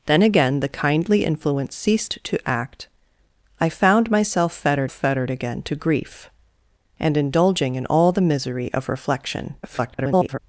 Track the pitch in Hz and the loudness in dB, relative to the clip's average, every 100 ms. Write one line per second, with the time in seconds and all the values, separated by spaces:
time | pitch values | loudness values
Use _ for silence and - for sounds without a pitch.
0 | - 151 214 196 127 139 139 - 143 151 | 2 4 4 4 2 0 -2 -2 0 0
1 | 170 208 - 156 151 139 135 - - 220 | 2 2 2 0 -2 -2 -4 -4 0 0
2 | - - - - 143 120 120 - - _ | -2 -10 -6 -6 -4 -4 -6 -14 -20 _
3 | _ _ _ _ _ _ 165 - 190 214 | _ _ _ _ _ _ -4 2 4 4
4 | 226 214 214 185 170 - 147 143 135 - | 4 0 2 0 -2 0 -2 0 -2 -2
5 | 139 135 127 127 120 117 - 147 160 151 | -2 -2 -4 -4 -6 -8 -8 -4 0 0
6 | - - - _ _ _ _ _ _ _ | -2 -18 -20 _ _ _ _ _ _ _
7 | 160 151 143 165 185 180 135 127 127 151 | 0 0 0 2 2 2 -2 -4 0 4
8 | 175 180 180 143 127 127 123 131 - - | 4 4 2 2 -2 -6 -4 -4 -4 -6
9 | - 135 - - - 139 - - 120 - | -2 -4 -4 -8 -8 -12 -10 -6 -6 -4
10 | 131 180 - - | 0 0 0 -6